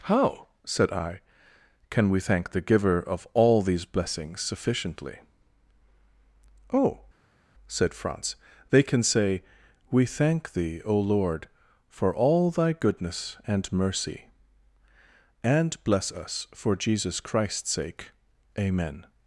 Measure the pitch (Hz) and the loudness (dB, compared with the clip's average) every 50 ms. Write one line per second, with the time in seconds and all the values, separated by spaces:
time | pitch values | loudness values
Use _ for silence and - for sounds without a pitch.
0 | - - 202 262 269 - - - - _ _ _ _ - - - 104 90 98 92 | 2 2 2 4 4 2 0 -6 -20 _ _ _ _ -6 0 2 2 2 2 -4
1 | 82 85 87 - _ _ _ _ _ - _ _ _ _ _ _ _ _ - 123 | -6 -6 -8 -12 _ _ _ _ _ -20 _ _ _ _ _ _ _ _ 2 2
2 | 107 98 95 95 - - 98 90 87 - - 92 87 - 110 107 101 98 90 87 | 4 4 4 2 2 2 0 0 0 -2 -6 -6 2 4 4 4 6 4 2 2
3 | - - 92 87 - - _ 120 117 117 117 110 95 95 90 85 85 _ - 92 | 0 -2 -6 -6 -8 -2 _ 4 6 6 6 4 4 2 0 0 -2 _ -4 -4
4 | 87 - - - 78 78 87 - - - 104 - - 117 117 - - 90 78 - | -4 -2 -6 -8 -8 -10 -10 -10 -8 -8 -8 -4 -4 -4 -4 -2 -6 -8 -8 -8
5 | - 65 - - - _ _ _ _ _ _ _ _ _ _ _ _ _ _ _ | -12 -14 -14 -16 -20 _ _ _ _ _ _ _ _ _ _ _ _ _ _ _
6 | _ _ _ _ _ _ _ _ _ - - - _ - - 269 269 - - - | _ _ _ _ _ _ _ _ _ -20 -20 -20 _ -2 0 2 2 2 0 -4
7 | - - _ _ _ _ _ _ _ _ _ - - - - - 92 85 - - | -18 -20 _ _ _ _ _ _ _ _ _ -20 -18 -12 0 0 0 0 0 -4
8 | - 90 - - - - - _ _ - - - - _ - 135 139 - 143 123 | -8 -8 -8 -6 -10 -12 -12 _ _ -20 -20 -20 -2 _ 4 4 4 4 0 0
9 | 110 - - 117 104 98 95 92 _ _ - _ _ _ _ _ _ _ - 127 | 2 2 2 2 2 2 0 -2 _ _ -20 _ _ _ _ _ _ _ 2 2
10 | 127 120 - - 147 156 165 160 - - - 90 87 80 82 82 - 107 107 104 | 2 2 0 0 0 0 0 -2 -6 -6 -4 -4 -4 -4 -6 -8 -4 0 0 0
11 | 101 101 104 101 95 87 80 78 - _ _ _ _ _ _ _ _ _ _ - | 2 2 0 2 2 0 -2 -4 -8 _ _ _ _ _ _ _ _ _ _ -2
12 | - 92 - - 120 139 165 175 180 175 165 - 165 165 156 - - 107 98 - | -2 0 2 2 2 2 4 2 2 0 0 0 0 0 -2 2 0 0 0 0
13 | 90 85 - - - - - - - - 104 98 92 - - 92 95 95 92 - | -6 -8 -8 -10 -12 -12 -16 -12 -6 -2 -2 -2 -2 -2 -2 0 0 0 -2 -4
14 | - - 80 - - _ _ _ _ _ _ _ _ _ _ _ _ _ _ _ | -8 -8 -10 -12 -16 _ _ _ _ _ _ _ _ _ _ _ _ _ _ _
15 | - _ _ _ _ _ _ _ - 117 139 156 165 165 151 - _ 113 104 95 | -20 _ _ _ _ _ _ _ 0 0 2 2 0 -2 -4 -4 _ 0 0 2
16 | - - - 87 82 - - - - _ - - - 117 98 92 - 113 110 104 | 0 -6 -10 -12 -12 -10 -12 -12 -12 _ -20 -4 0 0 0 0 0 0 0 0
17 | - 92 85 - _ - - 110 107 98 - - - - - - 73 82 - - | -2 -4 -6 -6 _ -2 -2 -2 -2 -2 -6 -8 -6 -6 -4 -4 -6 -8 -10 -16
18 | - - _ _ _ _ _ _ _ _ _ - 101 95 92 90 85 76 71 - | -20 -20 _ _ _ _ _ _ _ _ _ -2 -2 0 0 0 -2 -2 -6 -10
19 | - _ _ _ _ | -16 _ _ _ _